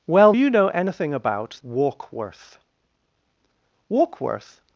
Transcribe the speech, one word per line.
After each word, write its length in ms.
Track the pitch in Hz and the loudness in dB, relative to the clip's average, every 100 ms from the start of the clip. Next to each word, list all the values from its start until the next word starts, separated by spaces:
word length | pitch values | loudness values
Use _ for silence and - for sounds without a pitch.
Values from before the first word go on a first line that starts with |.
| - | 2
Well, 260 | 180 214 226 | 6 6 6
you 140 | 277 | 2
know 180 | 226 190 | 2 0
anything 460 | 175 190 170 156 | 0 -4 -6 -6
about 460 | 139 110 104 113 - | -4 -4 -4 -8 -16
Warkworth?" 920 | 131 120 143 - - 117 104 - - - _ _ _ _ _ _ _ _ _ _ _ _ _ | -8 -2 -4 -4 -16 -12 -12 -14 -20 -20 _ _ _ _ _ _ _ _ _ _ _ _ _
"Warkworth?" 720 | 233 330 - - 104 - _ _ | 0 0 -2 -8 -8 -12 _ _